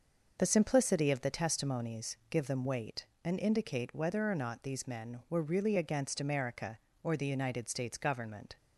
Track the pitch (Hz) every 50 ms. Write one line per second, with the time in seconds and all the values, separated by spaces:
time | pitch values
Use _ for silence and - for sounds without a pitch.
0 | _ _ _ _ _ _ _ - 185 - - 214 208 - - 262 247 - 196 160
1 | 156 143 139 123 - 139 - - 170 156 - - - 139 131 123 117 117 113 113
2 | 113 - - _ _ _ - 160 139 123 135 131 127 135 135 123 110 107 - -
3 | - _ _ _ _ 165 185 - - 214 220 226 214 - 143 123 120 - - 135
4 | 160 170 175 214 214 214 202 156 123 117 117 - - 135 135 127 - 135 123 113
5 | 113 117 120 120 - _ 170 170 156 143 170 196 202 220 208 185 160 - 156 143
6 | 135 - - - 143 143 147 143 131 120 - - - 101 110 - _ _ _ _
7 | - 165 160 135 139 139 135 131 135 127 120 123 113 - - - 123 113 - -
8 | - 151 135 123 117 110 107 101 92 - - _ _ _ _